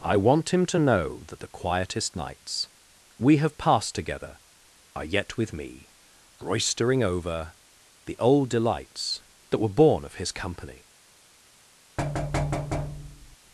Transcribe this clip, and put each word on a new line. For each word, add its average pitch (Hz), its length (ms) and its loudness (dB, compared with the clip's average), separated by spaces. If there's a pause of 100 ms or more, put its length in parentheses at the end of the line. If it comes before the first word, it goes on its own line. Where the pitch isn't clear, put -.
I 92 140 2
want 127 340 4
him 180 160 4
to 180 120 0
know 107 500 2
that - 140 -16
the - 180 -14
quietest 90 560 -4
nights - 540 -8 (500)
We 143 200 6
have 151 180 -2
passed - 400 2
together 78 400 -8 (580)
are 76 100 -8
yet 95 320 -2
with 113 160 -2
me 67 360 -12 (520)
Roistering 117 640 0
over 85 520 -2 (520)
the 85 140 -8
old 135 280 4
delights 113 760 -2 (280)
That - 80 0
were 104 180 0
born 127 280 6
of - 100 -14
his - 160 -6
company. 80 540 -10 (2750)